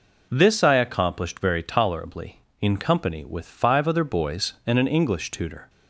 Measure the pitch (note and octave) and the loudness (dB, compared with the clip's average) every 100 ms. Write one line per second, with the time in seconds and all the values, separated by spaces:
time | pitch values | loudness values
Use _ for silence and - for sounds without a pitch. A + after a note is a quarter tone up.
0 | _ _ _ B2+ G3 A3 D#3 C3 A#2+ - | _ _ _ 4 4 6 4 4 2 0
1 | F2+ - F2 - F#2+ E2+ - - G#2+ E2 | 0 -2 -8 -2 -2 0 0 0 0 -2
2 | E2+ - A2+ - _ _ G#2 G2+ - E3+ | -8 -12 -14 -16 _ _ 0 0 0 0
3 | F#2+ D#2+ C#2+ E2+ - - A#2+ C3+ D3+ E3 | 0 -6 -8 -10 -10 -2 2 2 0 -2
4 | D3+ F2 D2+ E2+ - - - B2 C3 D#3 | -2 -2 -2 -4 -8 -6 -2 0 2 0
5 | D#3 F2 - - E2 D#2+ - _ | 0 -2 -6 -6 -8 -8 -18 _